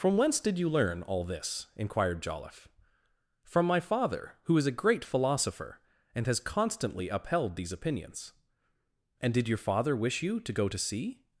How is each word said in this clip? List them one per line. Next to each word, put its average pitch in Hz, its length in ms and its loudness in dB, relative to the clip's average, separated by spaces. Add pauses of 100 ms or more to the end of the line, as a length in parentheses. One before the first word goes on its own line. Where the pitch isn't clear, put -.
"From 196 160 4
whence 294 220 4
did 202 180 0
you 175 100 0
learn 98 360 2
all 92 200 -2
this?" 87 520 -6
inquired 95 480 0
Jolliffe. - 460 -10 (760)
"From 170 240 2
my 175 120 4
father, 214 560 -2 (100)
who 165 120 6
is 147 80 4
a 139 60 4
great 190 340 0
philosopher, 131 760 0 (360)
and 117 100 -2
has 120 140 2
constantly 120 680 -2
upheld 101 480 -2
these 87 160 -6
opinions." 95 640 -6 (880)
"And 123 100 2
did 117 160 2
your 113 120 0
father 120 360 0
wish 117 280 -2
you 214 160 -2
to - 120 -6
go 104 160 2
to 101 120 -2
sea?" 160 480 -6 (140)